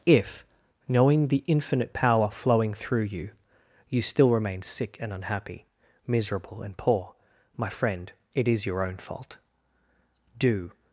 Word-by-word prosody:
If, - - +4 0.4
knowing 140 +4 +5
the 140 0 +1
infinite 145 -6 0
power 115 -4 +3
flowing 115 -1 +2
through 115 +2 -2
you, 95 -7 -7 0.6
you 125 - 0
still 130 +2 +5
remain 100 -5 -1
sick 105 0 -6
and 110 -3 -7
unhappy, 100 +1 -7 0.4
miserable 110 -2 -3
and 100 -4 -11
poor, - - 0 0.4
my - - -3
friend, 90 -1 -3 0.2
it 130 -3 0
is 115 -3 +2
your 95 0 -1
own 95 0 -7
fault. - - -13 1.0
Do 105 -9 +1
110 Hz, 135 wpm, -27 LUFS, 100-125 Hz, 1.0 s, knowing